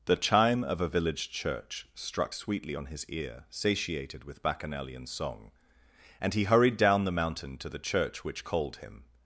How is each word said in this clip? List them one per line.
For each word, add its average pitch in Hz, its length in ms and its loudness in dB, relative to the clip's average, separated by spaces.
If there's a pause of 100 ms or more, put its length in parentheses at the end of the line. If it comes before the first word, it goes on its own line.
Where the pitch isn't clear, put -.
The 92 100 6
chime 113 480 4
of 82 180 -2
a 87 60 2
village 82 420 0
church - 640 -6
struck - 420 -4
sweetly 85 420 -4
on 73 120 -6
his 73 220 -10
ear, 67 400 -8
satiated 73 760 -2
with 71 180 -14
Bacchanalian 69 640 -4
song; 53 440 -8 (720)
and 101 140 -2
he 104 100 2
hurried 117 320 6
down 101 280 6
the 92 60 0
mountain 80 480 -2
to 78 100 -10
the 73 100 -8
church - 440 -2
which - 220 -6
called 73 320 -2
him. 53 280 -16 (200)